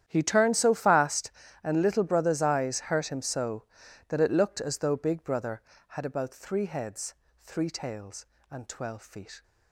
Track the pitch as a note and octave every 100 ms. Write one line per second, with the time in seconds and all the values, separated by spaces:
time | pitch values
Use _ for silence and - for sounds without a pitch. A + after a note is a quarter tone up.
0 | _ D#3+ D#3 G#3+ A3+ A3+ A#3 A3+ G3+ E3
1 | D3 - - - - - D#3+ D#3 F#3+ G#3+
2 | F#3 F3 E3 D3+ D3+ C#3+ C3 B2+ - D#3
3 | D3+ C#3 - C#3 A#2+ A2 _ _ - -
4 | _ D3+ D#3 D#3 G3+ - D3 - D3 C#3+
5 | D#3 E3 - B2+ A#2 A2 _ - _ -
6 | C#3 C3+ C3 - - G3 G3 D#3 A2 G2
7 | - _ _ _ - - E3 - C3+ G#2+
8 | G2+ - - _ _ C3+ A#2 - A#2+ A2
9 | - G#2+ F#2 - _ _ _